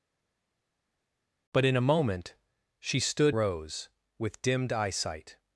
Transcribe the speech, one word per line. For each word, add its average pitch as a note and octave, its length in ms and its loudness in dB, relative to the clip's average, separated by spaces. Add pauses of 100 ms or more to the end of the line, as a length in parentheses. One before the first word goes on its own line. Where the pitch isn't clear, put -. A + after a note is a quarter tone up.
(1500)
But C3 140 4
in C3 100 4
a B2 60 2
moment B2+ 540 0 (440)
she - 200 -2
stood D3 360 2
rose, F2+ 560 -4 (300)
with A2 240 -6
dimmed B2+ 320 0
eyesight. F#2+ 640 -4 (180)